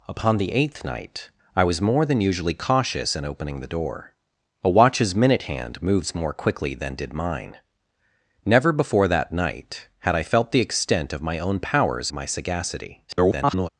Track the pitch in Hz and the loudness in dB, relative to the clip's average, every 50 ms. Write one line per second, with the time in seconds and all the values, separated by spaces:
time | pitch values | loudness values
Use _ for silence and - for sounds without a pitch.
0 | _ - - - - 113 110 101 98 87 - 123 147 147 - - - - - 113 | _ -12 -10 0 2 2 2 2 0 0 0 0 0 -2 -4 -8 -8 -8 -8 -8
1 | - - _ - - - _ _ _ _ _ 95 92 90 87 80 98 107 120 147 | -10 -12 _ -16 -18 -18 _ _ _ _ _ 2 2 2 2 2 2 2 2 2
2 | 160 143 143 113 98 98 92 87 82 87 82 - - - 131 131 127 - - 69 | 2 2 2 2 4 2 2 2 -2 -2 -4 -2 0 2 2 2 2 0 -4 -4
3 | 60 - - 78 71 73 73 _ 76 73 71 67 65 67 - 82 80 69 - - | -4 -4 -4 -4 -4 -6 -6 _ -8 -8 -6 -8 -10 -6 -6 -4 -4 -4 -6 -10
4 | - - _ _ _ _ _ _ _ _ _ _ - 95 90 107 120 131 - - | -14 -20 _ _ _ _ _ _ _ _ _ _ 0 4 8 8 6 6 6 2
5 | 120 98 90 104 123 131 127 - - - 76 65 60 60 60 - - 90 101 95 | -2 0 2 2 4 4 4 2 0 -6 -8 -8 -8 -10 -10 -4 0 2 2 2
6 | 76 - - 85 82 76 71 - - 110 101 - 78 71 67 64 71 69 69 67 | 0 -2 -6 -4 -4 -4 -6 -2 -2 -2 -2 -2 -6 -6 -6 -6 -8 -8 -6 -8
7 | 71 65 67 76 82 87 80 67 50 - 98 - _ _ _ _ _ _ _ _ | -8 -8 -6 -6 -4 -4 -4 -6 -8 -12 -18 -20 _ _ _ _ _ _ _ _
8 | _ _ _ _ _ _ _ _ _ 101 113 131 131 170 156 147 139 - - 101 | _ _ _ _ _ _ _ _ _ 4 4 6 6 4 2 2 0 2 4 4
9 | 98 90 87 80 - - - 87 87 76 - 62 - _ - - - _ _ _ | 4 4 4 0 0 -2 -2 -2 -2 -2 -4 -8 -14 _ -18 -18 -18 _ _ _
10 | - 95 85 82 80 - - 117 117 - - 127 107 - - - - - 117 87 | 0 0 0 0 0 2 2 2 2 2 0 0 0 0 -2 -6 0 0 0 0
11 | 73 69 - 69 76 80 82 80 - - 98 92 - - - 143 123 78 62 62 | 0 -4 -8 -6 -6 -6 -4 -4 -2 -2 -2 -2 -2 0 0 2 2 2 0 -4
12 | - - 76 71 69 - - - 76 90 90 87 85 - - - - - - _ | -6 -8 -8 -8 -8 -8 -8 -6 -6 -4 -4 -4 -4 -6 -8 -8 -10 -12 -16 _
13 | _ - - - 90 92 - 69 135 - - 95 92 85 _ | _ -8 0 2 2 2 2 2 0 0 0 0 -4 -4 _